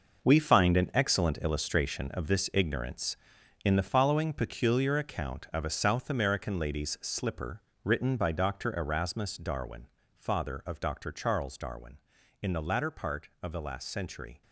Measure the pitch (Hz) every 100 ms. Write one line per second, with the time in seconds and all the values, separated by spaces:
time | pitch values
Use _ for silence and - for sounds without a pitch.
0 | _ _ 123 151 - 110 90 87 92 127
1 | 135 - 82 76 80 76 - 87 69 -
2 | 69 90 78 95 - 98 85 71 62 -
3 | - - _ - _ _ 101 98 92 127
4 | 139 151 160 147 113 - 117 123 135 147
5 | 147 - 69 65 - 80 78 - 104 120
6 | - 131 101 101 - 95 76 73 73 -
7 | - - 120 - 62 107 _ _ 95 120
8 | 131 127 87 82 95 - 120 85 76 78
9 | 87 - 104 - 85 67 60 58 60 _
10 | _ _ - 95 71 67 - 80 78 73
11 | 82 - 123 98 69 - 65 58 58 65
12 | _ _ _ _ 98 85 80 110 151 -
13 | 82 73 - _ 90 82 73 65 - -
14 | 92 - 58 - _